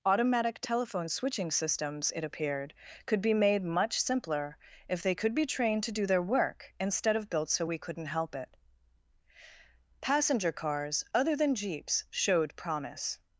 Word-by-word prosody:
Automatic 235 Hz, +3 st, +3 dB
telephone 235 Hz, -8 st, -2 dB
switching 210 Hz, -5 st, -2 dB
systems, 150 Hz, -1 st, +1 dB
it 165 Hz, -, -6 dB
appeared, 145 Hz, -2 st, -4 dB, 0.3 s
could 215 Hz, -3 st, +1 dB
be 220 Hz, +1 st, +3 dB
made 205 Hz, -2 st, +4 dB
much 175 Hz, +6 st, +1 dB
simpler 150 Hz, -, -1 dB, 0.3 s
if 180 Hz, -1 st, -3 dB
they 190 Hz, -, +3 dB
could 220 Hz, +5 st, -1 dB
be 310 Hz, -, +3 dB
trained 225 Hz, -6 st, +1 dB
to 225 Hz, -, -1 dB
do 210 Hz, -2 st, -1 dB
their 185 Hz, -2 st, +3 dB
work 240 Hz, +9 st, 0 dB
instead 200 Hz, +3 st, +2 dB
of 215 Hz, -1 st, -5 dB
built 155 Hz, -3 st, -1 dB
so 170 Hz, -, +3 dB
we 165 Hz, -1 st, -3 dB
couldn't 165 Hz, -2 st, -8 dB
help 160 Hz, -1 st, -3 dB
it. 130 Hz, -1 st, -9 dB, 1.5 s
Passenger 275 Hz, -, +3 dB
cars 150 Hz, -1 st, -2 dB
other 300 Hz, +4 st, +3 dB
than 290 Hz, -3 st, +2 dB
jeeps 195 Hz, -8 st, -1 dB
showed 165 Hz, -6 st, +2 dB
promise. 155 Hz, -4 st, -4 dB
190 Hz, 155 wpm, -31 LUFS, 160-230 Hz, 1.5 s, made